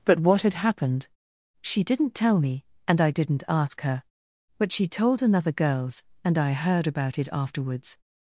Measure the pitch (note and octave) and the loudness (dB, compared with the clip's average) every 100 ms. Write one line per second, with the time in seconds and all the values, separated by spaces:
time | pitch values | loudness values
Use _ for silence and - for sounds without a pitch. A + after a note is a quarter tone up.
0 | - E3 E3 G3 G#3+ F3+ A3 - C3 C3 | 4 4 4 4 2 0 -2 0 -2 -2
1 | - _ _ _ _ _ - G#3+ F3+ B3+ | -6 _ _ _ _ _ -4 -2 0 0
2 | D4 - A3+ G3 C#3 C3 _ - - E3+ | 0 0 2 2 0 -4 _ -10 -2 2
3 | D#3 D3 D#3 C#3+ - D#3+ C#3+ - C#3+ C3 | 2 2 0 -2 0 0 0 -4 -4 -4
4 | _ _ _ _ _ _ G3+ - F#3 - | _ _ _ _ _ _ -4 0 -2 0
5 | A#3 C4 A#3+ F#3+ E3 C#3+ D3+ C3+ B2+ - | 0 2 2 2 0 0 0 0 -4 -8
6 | - - F3+ E3 C#3+ C#3 E3+ F3+ D#3+ C#3+ | -14 -6 0 2 0 0 0 0 0 -2
7 | C3+ C#3 C3+ D3 C3+ - C3+ B2+ - - | -4 -4 -4 -4 -4 -4 -6 -6 -8 -14
8 | _ _ | _ _